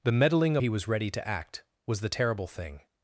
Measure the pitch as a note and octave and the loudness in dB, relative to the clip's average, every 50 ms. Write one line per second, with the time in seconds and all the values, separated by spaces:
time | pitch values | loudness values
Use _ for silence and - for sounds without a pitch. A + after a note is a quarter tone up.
0 | _ A#2+ A#2 A#2+ C#3 D#3 E3+ E3 E3 D#3+ D3+ C#3+ B2+ A#2+ A2 G#2+ F#2 A2 A2+ G#2+ | _ 2 4 6 4 6 6 4 4 4 2 2 2 2 0 -2 -2 -2 -2 -2
1 | G#2+ G2+ - A2+ - A2 G#2 E2+ D#2+ _ - - _ _ _ _ _ - A2+ F#2+ | -2 -4 -4 -6 -6 -4 -6 -6 -6 _ -16 -20 _ _ _ _ _ -4 -4 -4
2 | G#2+ G#2 - - B2+ A#2 A2+ G2+ F#2 E2+ - - F2 D2+ C#2+ D2 _ _ _ _ | -4 -6 -2 0 0 0 0 -2 -6 -8 -8 -10 -10 -10 -12 -14 _ _ _ _